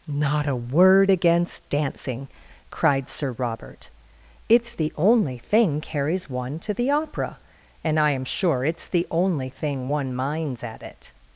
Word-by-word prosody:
"Not 150 Hz, 0 st, 0 dB
a 140 Hz, -, +1 dB
word 185 Hz, +11 st, +5 dB
against 175 Hz, -2 st, +2 dB
dancing!" 135 Hz, -2 st, -3 dB, 0.4 s
cried 135 Hz, -2 st, +1 dB
Sir 135 Hz, -4 st, -3 dB
Robert, 115 Hz, -1 st, -6 dB, 0.6 s
"it's 235 Hz, +1 st, +4 dB
the 155 Hz, -7 st, -2 dB
only 180 Hz, -, +3 dB
thing 165 Hz, -, +2 dB
carries 155 Hz, +3 st, -2 dB
one 130 Hz, +5 st, -5 dB
to 210 Hz, -, -3 dB
the 240 Hz, +6 st, -1 dB
Opera; 300 Hz, +2 st, -2 dB, 0.4 s
and 155 Hz, -1 st, +1 dB
I 150 Hz, -1 st, +4 dB
am 130 Hz, -2 st, -2 dB
sure 130 Hz, -1 st, 0 dB
it's 160 Hz, +4 st, -1 dB
the 175 Hz, -1 st, 0 dB
only 165 Hz, -6 st, 0 dB
thing 135 Hz, -2 st, -4 dB
one 140 Hz, -3 st, -2 dB
minds 140 Hz, -1 st, -3 dB
at 115 Hz, -2 st, -8 dB
it." -, -, -13 dB
150 Hz, 155 wpm, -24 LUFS, 130-175 Hz, 0.6 s, word